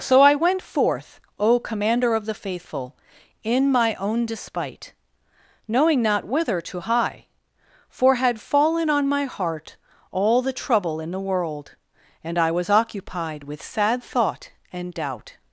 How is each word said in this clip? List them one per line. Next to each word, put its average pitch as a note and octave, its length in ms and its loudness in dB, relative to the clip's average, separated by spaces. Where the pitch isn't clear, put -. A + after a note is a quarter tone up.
So C4 200 6
I C#4+ 140 8
went F4 260 0
forth, - 580 -2
O A3+ 200 4
Commander A3+ 560 0
of G#3+ 100 -4
the G#3+ 80 -4
Faithful, F3 640 -8
in C4 280 2
my A#3 240 2
own A3+ 300 -2
despite, F#3 680 -8
knowing C4+ 340 2
not G#3+ 240 0
whither A#3 360 -2
to F3 200 -8
hie, G3 460 -4
for C4 280 2
had A#3+ 260 0
fallen D#4 480 2
on C#4+ 180 2
my C#4+ 180 0
heart E3 520 -6
all G#3+ 300 2
the C4 120 -2
trouble F3+ 460 0
in D#3+ 120 -6
the F#3+ 80 -4
world F3 560 -4
and E3+ 140 -4
I E3 140 2
was E3+ 180 0
occupied F#3 760 0
with C#3+ 200 -10
sad A3 400 -2
thought F3+ 480 -2
and F3+ 200 -8
doubt. C#3 440 -8